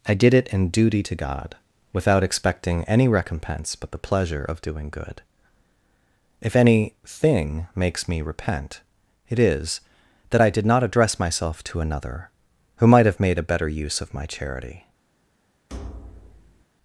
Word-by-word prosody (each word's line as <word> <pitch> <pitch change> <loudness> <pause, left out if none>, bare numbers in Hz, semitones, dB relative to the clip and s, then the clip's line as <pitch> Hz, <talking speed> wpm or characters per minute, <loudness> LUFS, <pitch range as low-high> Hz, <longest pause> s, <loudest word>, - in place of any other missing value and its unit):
I 105 - +3
did 120 +5 +6
it 130 0 +4
in 95 -3 0
duty 110 +2 +2
to - - -7
God, - - -8 0.4
without 95 -1 +3
expecting 85 -2 -1
any 120 +5 +4
recompense 85 -7 -2
but - - -15
the - - -11
pleasure 85 -8 -3
of 80 0 -8
doing 75 -1 -9
good. - - -13 1.2
If 115 +2 -5
any 115 -4 +5
thing 85 - -1
makes 90 -2 -2
me 85 -3 -4
repent, 75 0 -7 0.5
it - - -1
is, 80 +1 +1 0.5
that 115 - +5
I 110 - +7
did 110 +1 -2
not 120 +3 +4
address 115 -2 +2
myself 85 -2 -3
to 85 - -6
another, 75 -3 -7 0.5
who 115 - +4
might 120 0 +9
have 100 -3 +1
made 90 -3 +1
a - - -2
better 85 -1 -2
use 75 -1 -4
of - - -12
my - - -9
charity." 65 -3 -11
90 Hz, 155 wpm, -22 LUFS, 80-110 Hz, 1.2 s, might